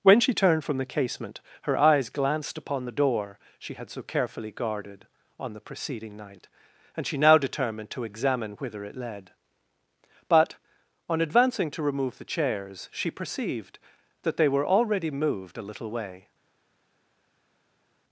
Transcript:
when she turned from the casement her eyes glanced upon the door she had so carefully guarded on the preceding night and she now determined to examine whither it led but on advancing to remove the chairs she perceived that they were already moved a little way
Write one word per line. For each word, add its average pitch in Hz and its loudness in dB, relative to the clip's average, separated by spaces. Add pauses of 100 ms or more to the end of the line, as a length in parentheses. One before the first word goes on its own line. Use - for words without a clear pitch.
when 202 10
she 175 2
turned 165 4
from 135 -2
the 131 -2
casement 123 -4 (220)
her 135 0
eyes 143 4
glanced 143 -2
upon 135 -6
the 120 -8
door 110 0 (220)
she - -12
had - -12
so 131 -10
carefully 117 -4
guarded 104 -6 (300)
on 120 -8
the 104 -14
preceding 110 -10
night 101 -16 (480)
and 156 -6
she 156 -6
now 151 8
determined 117 -2
to 123 -6
examine 113 -2
whither 104 -8
it 101 -10
led 107 -8 (960)
but 160 4 (540)
on 165 0
advancing 180 2
to 156 -6
remove 135 0
the - -12
chairs 101 -4
she - -4
perceived 156 -6 (460)
that 160 0
they 156 4
were 139 2
already 202 2
moved 135 -2
a 113 -8
little 104 -8
way 95 -8 (1800)